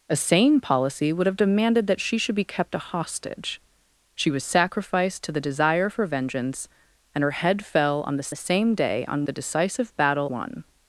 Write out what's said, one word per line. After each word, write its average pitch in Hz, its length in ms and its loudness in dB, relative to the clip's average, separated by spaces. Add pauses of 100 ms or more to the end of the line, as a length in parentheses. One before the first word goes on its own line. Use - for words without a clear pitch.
A 160 60 4
sane 247 440 4
policy 139 540 0
would 180 140 2
have 190 100 0
demanded 214 500 4
that 196 140 0
she - 160 -2
should 220 180 -2
be 202 80 2
kept - 320 -4
a 170 40 -2
hostage: - 800 -8 (540)
she - 160 0
was 139 120 -2
sacrificed 185 800 0
to - 80 -8
the 147 100 -2
desire 156 500 2
for 208 160 -2
vengeance, 131 600 -4 (460)
and 147 100 0
her 143 140 0
head 196 260 0
fell 147 380 2
on 143 160 -4
the 139 140 -6
the - 140 -10
same 214 320 2
day 123 320 0
on 147 180 -2
the - 80 -4
decisive 175 640 -2
battle 143 340 0
won. - 360 -8 (240)